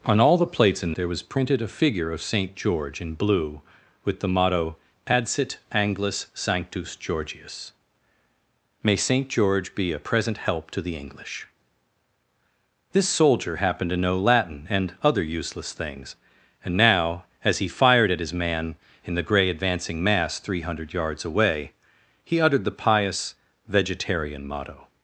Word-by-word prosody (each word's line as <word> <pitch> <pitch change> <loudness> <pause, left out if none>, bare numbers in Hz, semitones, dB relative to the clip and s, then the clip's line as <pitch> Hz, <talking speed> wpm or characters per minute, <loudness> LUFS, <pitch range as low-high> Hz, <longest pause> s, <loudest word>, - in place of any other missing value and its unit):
On 110 -3 +4
all 115 - +8
the 175 -1 +3
plates 100 - +3
in 85 -4 -2
there 90 -1 -2
was 85 -3 -4
printed 135 -2 0
a 115 - -3
figure 95 - 0
of 80 - -6
Saint 95 -3 -2
George - - -3
in 80 -2 -7
blue, 80 -5 0 0.4
with 100 -1 -3
the 100 - -1
motto, 90 -3 +1 0.3
"Adsit 125 +3 0
Anglis 100 -2 0
Sanctus - - -3
Georgius" 75 -1 -7 1.1
"May 105 -2 +4
Saint 130 +5 +1
George 100 -6 +1
be 90 -4 -1
a 75 - -5
present 115 -1 -1
help 80 0 -4
to 100 - -4
the 85 -1 -6
English." 70 -1 -11 1.4
This 195 0 +3
soldier 130 - +3
happened 90 -1 -1
to 90 - 0
know 90 +1 +1
Latin 95 -9 +3
and 95 -3 -1
other 150 0 +4
useless 80 -1 -6
things, 70 -4 -9 0.5
and 90 - -4
now, 90 -5 +5 0.2
as - - +2
he - - -1
fired 125 -5 +6
at 90 - 0
his 85 0 -5
man 80 -2 -3 0.3
in 90 - -6
the 85 -2 -3
gray 100 -3 +5
advancing 90 -1 -2
mass 95 -4 +2
three 90 -4 -4
hundred 80 -1 -7
yards 80 -4 -3
away 75 -2 +1 0.5
he 165 -1 0
uttered 150 -4 +4
the - - -4
pious 105 -4 +1 0.3
vegetarian 85 -7 -1
motto. 70 0 -10
90 Hz, 155 wpm, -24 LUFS, 80-105 Hz, 1.4 s, all